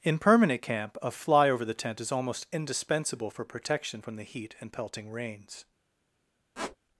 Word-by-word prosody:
In 160 -1 +2
permanent 205 - +7
camp 105 -3 -4
a 125 - -2
"fly" 145 +2 +6
over 125 -3 +2
the 110 -1 -4
tent 115 0 -6
is 115 - -5
almost 130 -2 -3
indispensable 150 -6 -2
for - - -9
protection 120 -1 -4
from 110 +1 -12
the 105 - -10
heat 110 +1 -11
and 110 -1 -13
pelting 110 -1 -9
rains. 110 -3 -10
120 Hz, 165 wpm, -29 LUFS, 110-145 Hz, -, permanent